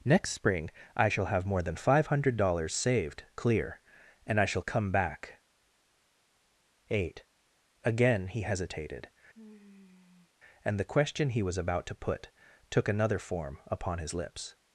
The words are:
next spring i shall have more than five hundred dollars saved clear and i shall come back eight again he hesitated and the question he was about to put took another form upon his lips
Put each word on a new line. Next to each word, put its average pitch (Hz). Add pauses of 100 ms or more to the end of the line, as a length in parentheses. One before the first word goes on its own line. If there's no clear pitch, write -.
next -
spring 87 (260)
i 110
shall 104
have 92
more 98
than 85
five 143
hundred 139
dollars 85
saved 107 (120)
clear 104 (440)
and 107
i 101
shall 95
come 104
back 92 (1500)
eight 92 (600)
again 113
he 107
hesitated 85 (1600)
and 104
the 98
question 147
he 110
was 92
about 90
to 104
put - (420)
took -
another 107
form 78
upon -
his 80
lips - (200)